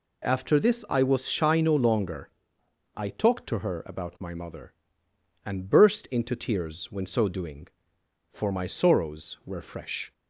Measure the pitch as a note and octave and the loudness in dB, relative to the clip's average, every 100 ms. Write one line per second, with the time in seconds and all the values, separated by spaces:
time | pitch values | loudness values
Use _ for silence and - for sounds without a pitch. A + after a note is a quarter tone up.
0 | _ _ A2+ C3 - D3 G#3+ A#3+ - C3+ | _ _ -2 -2 2 2 2 0 -2 0
1 | C3+ C3 - - D#3 D#3+ D#3+ D3+ A#2+ A2 | 2 2 0 0 2 4 4 4 4 2
2 | F2+ D2+ - _ _ _ _ _ _ - | 0 -6 -12 _ _ _ _ _ _ -8
3 | G#2 - A3+ A#3+ - G#2+ F#2+ E2+ - F2+ | -8 2 2 2 -4 -4 -2 -4 -6 -8
4 | F2 - F2 E2+ E2+ D#2+ - _ _ _ | -8 -8 -10 -8 -8 -12 -16 _ _ _
5 | _ _ _ _ G#2 G2 F#2+ D3 G#3 - | _ _ _ _ -6 -6 4 8 8 6
6 | - B2 A#2 A#2 - G2+ D#2+ D#2+ - G2+ | -2 -2 0 -4 0 0 -2 -8 -8 -6
7 | F#2 - G#2 F#2 E2+ C#2+ C#2+ _ _ _ | -2 0 0 0 -6 -10 -16 _ _ _
8 | _ _ _ - G#2 F#2+ F#2 - F3+ C3 | _ _ _ -4 -2 -2 -2 2 4 4
9 | D#2+ D#2 - - - F#2 - - - - | 2 -8 -12 -12 -10 -10 -8 -12 -8 -8
10 | - _ | -8 _